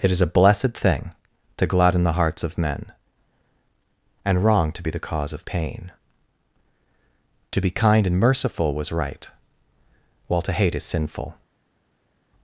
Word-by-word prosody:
It 95 - +2
is 90 - +4
a 90 - +3
blessed 100 +8 +4
thing 95 - -1 0.5
to - - +1
gladden 90 -1 +3
the 85 -2 +1
hearts 80 -2 0
of - - -6
men, - - -3 1.4
and 95 -2 +1
wrong 100 -8 +2
to 90 - -9
be 80 - -4
the - - -5
cause 75 -1 -5
of 75 - -11
pain. 90 0 -7 1.6
To - - 0
be 95 -1 0
kind 110 +1 +3
and 90 0 0
merciful 115 - +2
was 75 +1 -3
right, 80 -4 -5 1.0
while 90 - 0
to 100 - -3
hate 95 -1 +1
is - - +1
sinful. 80 -2 0
90 Hz, 150 wpm, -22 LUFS, 80-100 Hz, 1.6 s, is